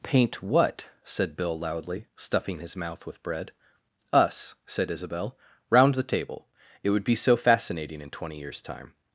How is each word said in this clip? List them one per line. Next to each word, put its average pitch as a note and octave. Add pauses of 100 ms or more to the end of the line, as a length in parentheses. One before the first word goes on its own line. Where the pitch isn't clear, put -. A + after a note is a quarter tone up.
"Paint B2+
what?" B2 (140)
said E2+
Bill E2+
loudly, E2
stuffing -
his E2
mouth E2+
with -
bread. E2 (600)
"Us," - (100)
said F2+
Isabel, E2+ (340)
"round C3
the B2+
table. - (360)
It G2+
would G2+
be A#2
so A#2+
fascinating D#2+
in D2+
twenty D#2+
years' C#2+
time." B1+ (240)